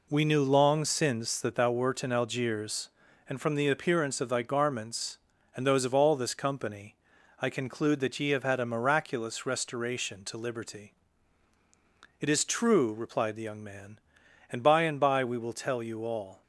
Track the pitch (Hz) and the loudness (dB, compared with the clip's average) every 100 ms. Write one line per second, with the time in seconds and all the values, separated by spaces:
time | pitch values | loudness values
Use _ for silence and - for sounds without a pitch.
0 | _ 147 151 151 135 139 143 151 151 - | _ 2 4 4 6 6 6 4 0 0
1 | 156 113 113 - 123 110 120 120 127 131 | 0 0 -4 -4 -2 2 2 2 0 -2
2 | 135 120 117 120 120 107 107 - - _ | -2 0 0 -2 -2 -2 -4 -8 -10 _
3 | _ _ - 135 160 147 143 135 - 170 | _ _ -12 -4 -2 0 0 0 2 2
4 | 143 127 123 123 117 139 147 123 110 - | 0 -2 -2 -2 0 0 0 0 -8 -8
5 | - - _ _ _ - 131 135 127 135 | -10 -12 _ _ _ -2 2 2 4 4
6 | 151 143 117 - 139 139 110 104 104 _ | 4 4 -2 -2 -4 -4 -8 -8 -16 _
7 | _ _ _ _ 131 - 131 - 151 147 | _ _ _ _ -6 -4 -8 0 0 2
8 | 131 - 143 139 131 127 120 117 127 156 | 0 -2 0 0 0 0 0 0 2 2
9 | - 123 113 - 135 123 - 123 117 123 | 0 -6 -6 -6 -4 -4 -4 -4 -4 -4
10 | - 98 98 113 120 113 104 107 104 _ | -6 -8 -12 -8 -6 -6 -10 -14 -18 _
11 | _ _ _ _ _ _ _ _ _ _ | _ _ _ _ _ _ _ _ _ _
12 | - _ 143 147 - - 233 202 120 107 | -20 _ 0 0 0 0 4 6 4 -2
13 | 113 - 110 107 110 107 104 98 98 110 | -4 -2 -2 -2 -8 -8 -12 -14 -18 -20
14 | _ _ _ _ - 123 131 156 165 143 | _ _ _ _ -10 2 6 6 2 2
15 | 139 135 123 120 117 110 - 123 117 110 | 2 4 0 -2 -6 -6 -4 -4 -4 -6
16 | 113 113 95 95 | -4 -4 -6 -14